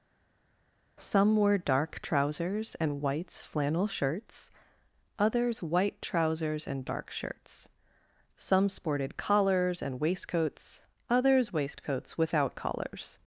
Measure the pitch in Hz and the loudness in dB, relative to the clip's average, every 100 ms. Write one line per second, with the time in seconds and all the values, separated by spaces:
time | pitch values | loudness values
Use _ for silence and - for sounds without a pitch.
0 | _ _ _ _ _ _ _ _ _ - | _ _ _ _ _ _ _ _ _ -12
1 | - 202 202 214 202 202 - 135 156 - | 0 4 4 4 4 2 2 0 0 -6
2 | - 143 143 151 175 208 220 - 156 143 | -2 0 0 -2 -4 -4 -6 -2 -2 0
3 | 143 147 180 - - 151 143 160 208 - | -2 -2 -6 -12 -4 0 2 2 0 0
4 | 139 175 - - - - _ _ _ _ | -2 -2 -8 -14 -14 -18 _ _ _ _
5 | _ - 214 240 240 226 160 175 202 - | _ 0 2 4 0 -2 0 2 2 -2
6 | - 170 160 160 156 156 - 139 131 - | -4 0 2 2 -2 -2 -4 -4 -4 -6
7 | - - - - - - - _ _ _ | -6 -8 -6 -8 -12 -14 -16 _ _ _
8 | _ _ _ _ - 190 196 - 165 143 | _ _ _ _ 2 2 4 0 -2 -2
9 | 135 - - 208 196 185 180 175 139 127 | -2 -6 0 2 4 4 2 -2 -4 0
10 | 151 185 - 170 160 - - - - _ | 0 0 -2 0 -2 -2 -8 -8 -12 _
11 | _ 247 262 262 233 165 143 - - 131 | _ 2 4 4 2 0 -2 -4 -4 -4
12 | - - 160 156 139 - - - - - | -2 0 2 2 0 -2 -4 -2 -6 -8
13 | - - _ | -12 -14 _